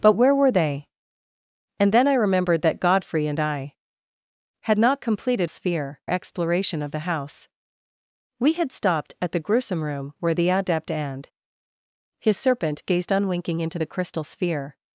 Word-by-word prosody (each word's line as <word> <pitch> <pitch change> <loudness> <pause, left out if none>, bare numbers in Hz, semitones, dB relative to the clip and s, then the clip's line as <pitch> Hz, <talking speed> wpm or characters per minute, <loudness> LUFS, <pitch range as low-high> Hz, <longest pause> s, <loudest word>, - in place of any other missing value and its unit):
But 215 0 +8
where 255 +6 +5
were 275 -1 +5
they? 150 - 0 0.9
And 200 0 +5
then 240 +5 +6
I 280 - +4
remembered 185 -8 +2
that 160 -2 +2
Godfrey 175 -4 +2
and 150 +1 -3
I 145 -2 -3 0.9
had 215 -1 +2
not 250 +6 +4
completed 220 -4 0
sphere 155 -5 -4
exploration 175 -2 -1
of 145 - -6
the 155 - -5
house. 155 -4 -5 0.9
We 285 +6 +4
had 330 -6 -2
stopped 170 -6 -1
at 180 - -3
the 175 - 0
gruesome 205 -2 0
room 145 -1 -6
where 170 -1 0
the 175 +1 +2
adept 180 -4 0
and 140 -3 -5 0.9
his 215 -4 +3
serpent 175 - 0
gazed 180 0 0
unwinking 180 -4 0
into 165 +1 -3
the 160 -2 -2
crystal 175 -3 -4
sphere. 150 -3 -4
175 Hz, 155 wpm, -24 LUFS, 155-205 Hz, 0.9 s, But